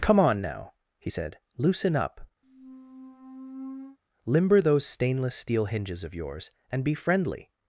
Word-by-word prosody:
"Come 215 Hz, -1 st, +6 dB
on 135 Hz, -, +4 dB
now," 95 Hz, -, -9 dB, 0.2 s
he -, -, -6 dB
said, -, -, -4 dB, 0.2 s
"loosen 185 Hz, -1 st, +2 dB
up! -, -, -3 dB, 2.0 s
Limber 190 Hz, +6 st, +5 dB
those 145 Hz, -6 st, +4 dB
stainless 130 Hz, 0 st, 0 dB
steel 115 Hz, -2 st, -1 dB
hinges 100 Hz, -4 st, -5 dB
of -, -, -11 dB
yours 80 Hz, -4 st, -9 dB, 0.2 s
and 130 Hz, +1 st, -2 dB
be 150 Hz, +2 st, 0 dB
friendly." 175 Hz, +4 st, -1 dB
140 Hz, 135 wpm, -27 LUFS, 110-175 Hz, 2.0 s, Come